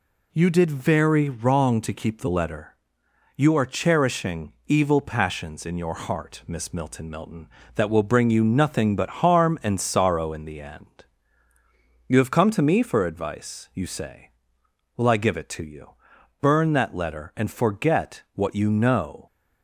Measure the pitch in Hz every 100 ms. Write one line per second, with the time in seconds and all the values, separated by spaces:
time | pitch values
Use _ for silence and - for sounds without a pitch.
0 | _ _ _ 156 180 170 175 139 143 156
1 | 156 156 143 117 120 135 131 113 110 101
2 | 113 110 87 87 80 78 - _ _ _
3 | _ _ _ - 147 156 123 - 170 160
4 | 131 - 98 85 78 _ - 147 143 143
5 | - 120 92 - 82 76 85 87 85 82
6 | - 85 - - - 85 - 87 76 -
7 | 80 78 82 85 78 - - - 107 110
8 | 101 123 120 113 110 120 151 - 107 98
9 | 95 - 170 170 165 160 107 95 - 101
10 | 92 82 80 78 78 76 73 76 - _
11 | _ _ _ _ _ _ _ _ _ _
12 | _ 131 131 165 208 214 143 202 247 117
13 | 87 80 78 73 - - - - 90 -
14 | 73 57 - _ _ _ _ _ _ -
15 | 117 113 107 85 - - 78 73 - _
16 | _ - _ _ 143 156 160 147 110 90
17 | 82 76 76 - 104 - 117 101 156 139
18 | 78 - _ - 98 104 107 107 120 120
19 | 76 - - _ _ _